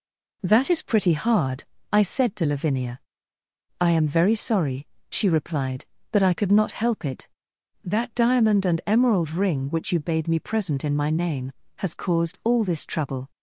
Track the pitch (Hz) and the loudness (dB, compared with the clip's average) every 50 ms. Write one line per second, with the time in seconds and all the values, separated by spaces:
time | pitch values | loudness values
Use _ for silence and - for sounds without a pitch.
0 | _ _ _ _ _ _ _ _ - 170 208 240 269 - 349 - - - - 214 | _ _ _ _ _ _ _ _ 0 2 2 2 4 2 0 -2 0 0 0 2
1 | - 180 160 147 - 226 233 190 139 131 131 135 - _ - - - _ - 214 | 2 2 0 0 0 0 2 2 0 0 -4 -6 -10 _ -20 -20 -8 _ 2 2
2 | 208 - - - 254 233 _ - 170 143 147 143 - 151 135 131 127 120 123 - | 2 2 2 0 0 0 _ -2 0 0 0 0 0 -2 0 0 -4 -6 -8 -10
3 | _ _ _ _ _ _ _ _ _ _ _ _ _ _ _ _ 175 170 170 160 | _ _ _ _ _ _ _ _ _ _ _ _ _ _ _ _ 0 2 2 2
4 | 156 147 143 165 170 202 226 214 - - 233 196 160 139 127 135 147 _ - - | 2 2 2 2 2 2 2 0 0 0 0 0 0 -2 -4 -6 -8 _ -20 -20
5 | _ _ - - - 190 160 151 _ - 165 143 135 131 131 - - _ _ - | _ _ -4 0 0 2 2 0 _ -2 -4 -2 -2 -2 -4 -6 -10 _ _ -20
6 | - _ - 202 190 185 175 - 202 175 202 214 214 - - - 220 240 220 _ | -16 _ 0 2 2 2 2 0 2 2 2 2 2 0 -4 -4 -2 -2 -2 _
7 | - 139 131 - - _ _ _ _ _ _ _ _ _ _ _ - 180 175 220 | -4 -6 -6 -6 -12 _ _ _ _ _ _ _ _ _ _ _ -6 -4 -2 -2
8 | 240 - _ - 233 240 254 247 220 214 208 202 185 185 170 165 - - 214 233 | -4 -4 _ 0 0 2 2 2 2 4 2 2 2 0 0 0 0 0 2 2
9 | 254 247 220 180 165 147 160 175 202 196 156 135 135 139 160 160 - - 180 165 | 4 2 2 2 0 -2 -2 -2 0 0 0 -2 -2 -2 -4 -4 -2 -2 -2 -2
10 | 147 - 160 160 151 165 165 160 _ - - 220 202 - 143 135 - 147 143 147 | -2 -2 -2 -2 0 0 -2 -2 _ -2 -4 -2 0 -2 -2 -2 0 -2 0 0
11 | 147 151 156 165 175 175 151 131 127 131 - - - - _ - - 160 - - | 0 0 0 0 -2 -2 -2 -4 -6 -8 -10 -14 -20 -20 _ -6 -4 -4 -4 -4
12 | - 190 175 165 170 160 - _ _ 233 240 240 214 190 170 156 - - - 165 | -2 0 0 0 0 -2 -4 _ _ 0 0 2 0 0 -2 -4 -4 -4 -4 -4
13 | 147 - 135 127 131 - _ _ | -4 -4 -4 -8 -8 -10 _ _